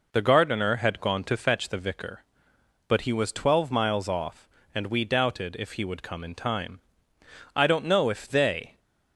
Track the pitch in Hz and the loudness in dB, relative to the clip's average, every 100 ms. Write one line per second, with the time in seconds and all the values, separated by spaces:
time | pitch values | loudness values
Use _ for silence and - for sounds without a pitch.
0 | _ 113 104 143 160 110 104 113 117 101 | _ 0 6 6 6 2 0 2 0 0
1 | 107 95 95 120 - 117 - 98 92 - | -2 -2 -2 -2 0 0 -2 -6 -6 -6
2 | 85 92 _ _ _ _ _ _ _ 113 | -12 -14 _ _ _ _ _ _ _ 0
3 | 123 113 107 - 139 156 151 123 110 104 | 2 -2 -2 0 2 2 2 0 0 0
4 | 95 90 80 - _ _ _ 107 101 117 | -2 -4 -4 -10 _ _ _ -8 -4 -4
5 | 107 127 127 - 87 - 107 - 98 90 | 0 0 0 -2 -10 -8 -10 -6 -6 -6
6 | - 85 85 87 127 107 87 92 _ _ | -10 -10 -10 -6 -4 -4 -6 -14 _ _
7 | _ _ - - - - 147 160 151 196 | _ _ -20 -20 -8 2 4 2 2 2
8 | 131 104 - 139 135 80 - _ _ _ | 2 -2 -2 2 2 0 -10 _ _ _
9 | _ | _